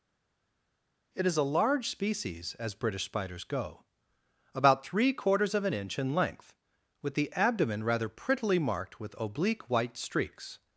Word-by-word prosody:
It 185 - 0
is 175 -3 +2
a 150 - +4
large 230 - +2
species 95 - -3
as 115 -3 -5
British 95 -2 -2
spiders 95 -3 -5
go, - - -5 0.7
about 135 0 +6
three 225 - +3
quarters 200 -2 +2
of 210 -1 +1
an 195 - +1
inch 100 +4 -5
in 135 0 -1
length, - - -1 0.5
with 145 -1 -3
the 145 0 0
abdomen 185 - +2
rather 115 -1 +1
prettily 220 - +1
marked 95 - -3
with 105 -1 -10
oblique 155 - -2
white 120 -1 0
streaks. - - -4
135 Hz, 150 wpm, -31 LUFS, -, 0.7 s, about